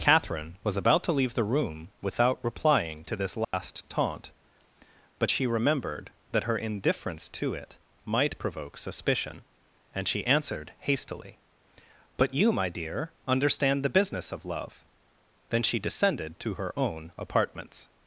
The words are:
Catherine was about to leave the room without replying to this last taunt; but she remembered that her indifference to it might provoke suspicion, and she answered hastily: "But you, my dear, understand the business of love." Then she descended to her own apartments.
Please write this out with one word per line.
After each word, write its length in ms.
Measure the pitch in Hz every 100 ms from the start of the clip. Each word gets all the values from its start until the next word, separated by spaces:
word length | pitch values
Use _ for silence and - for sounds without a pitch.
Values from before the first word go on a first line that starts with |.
Catherine 560 | - 156 - 78 80 85
was 140 | 107 95
about 260 | 104 156
to 80 | -
leave 240 | 143 127
the 80 | 123
room 460 | 104 139 147 80 85 _
without 420 | 98 - 123 131
replying 600 | 120 - 156 135 82 78
to 120 | -
this 220 | 101 98 -
last 500 | 110 - - - -
taunt; 440 | - 120 78 - _ _ _ _ _ - _ _ _
but 120 | 113
she 160 | -
remembered 680 | 127 113 123 151 80 73 - _ _
that 140 | 113
her 120 | 113 113
indifference 680 | 110 104 151 - - 80 -
to 260 | - 143
it 240 | 80 - - _ _
might 320 | - 113 147 -
provoke 400 | 107 78 73 -
suspicion, 640 | - - - 131 - - - _ _ _ _
and 120 | 98 95
she 160 | 107 -
answered 460 | 147 - 80 78 -
hastily: 580 | - 139 - - - - _ _ _ - - - _
"But 160 | - 139
you, 220 | 135 220
my 160 | 123 92
dear, 440 | 90 80 92 160 _ -
understand 540 | 131 143 - 139 139
the 160 | 135 185
business 340 | 202 92 -
of 140 | 76
love." 400 | 92 80 - - _ _ _ _ _ _ _
Then 140 | 117
she 160 | 113 113
descended 600 | 92 - 196 131 80 -
to 120 | 113
her 240 | 92 92 -
own 340 | 127 80 82 -
apartments. 720 | - 117 101 92 92 - - _